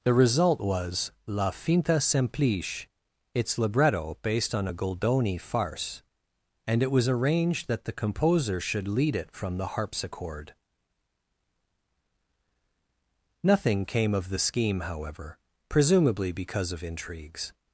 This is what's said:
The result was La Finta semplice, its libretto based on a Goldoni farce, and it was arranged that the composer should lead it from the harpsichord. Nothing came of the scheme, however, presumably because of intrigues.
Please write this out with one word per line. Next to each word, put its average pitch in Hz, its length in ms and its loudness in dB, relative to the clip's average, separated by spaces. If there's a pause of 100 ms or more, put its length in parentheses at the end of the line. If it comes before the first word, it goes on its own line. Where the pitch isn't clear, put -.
The 123 120 4
result 131 440 6
was 92 520 -2 (160)
La 101 240 0
Finta 165 500 2
semplice, 123 880 0 (480)
its - 240 -2
libretto 107 640 2
based 113 320 0
on 98 120 0
a 87 80 -4
Goldoni 95 640 0
farce, - 640 -6 (640)
and 117 160 2
it 131 80 2
was 127 200 4
arranged 160 580 0
that 117 160 -2
the - 80 -8
composer 117 720 0
should 98 260 -4
lead 127 260 0
it 90 180 -4
from 90 260 -6
the 95 180 -4
harpsichord. 85 760 -8 (3000)
Nothing 120 400 4
came 110 300 0
of 92 160 -2
the 95 80 -4
scheme, 104 440 0
however, 76 560 -10 (300)
presumably 143 640 4
because 90 400 -4
of 82 100 -8
intrigues. 82 680 -10 (220)